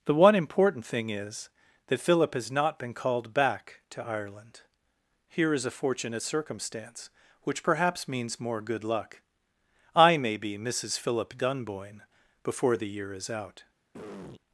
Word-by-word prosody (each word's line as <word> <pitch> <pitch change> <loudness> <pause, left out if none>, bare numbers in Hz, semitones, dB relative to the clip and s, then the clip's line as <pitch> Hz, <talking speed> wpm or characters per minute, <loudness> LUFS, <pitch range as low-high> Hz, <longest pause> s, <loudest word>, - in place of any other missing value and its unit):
The 150 - +3
one 195 +6 +11
important 190 - +2
thing 115 -2 -3
is, 105 0 -7 0.4
that 130 - 0
Philip 160 +2 +4
has 120 -2 -4
not 145 +3 +1
been 125 -2 -8
called 120 -3 -3
back - - 0
to - - -10
Ireland. 105 -1 -9 0.7
Here 160 -3 +1
is 135 -4 -1
a 120 - -2
fortunate 120 -4 -3
circumstance, 155 - -6 0.3
which 140 - -4
perhaps 175 +1 +2
means 125 -4 -5
more 115 -2 -4
good 110 0 -5
luck. 110 -2 -4 0.7
I 165 0 +10
may 115 -7 -1
be 105 -1 -7
Missus 115 0 -2
Philip 120 +1 -3
Dunboyne 105 -6 -5 0.4
before 120 - +1
the 110 -2 -6
year 100 -1 -9
is 95 -1 -8
out. 105 -5 -9
120 Hz, 150 wpm, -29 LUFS, 110-145 Hz, 0.7 s, one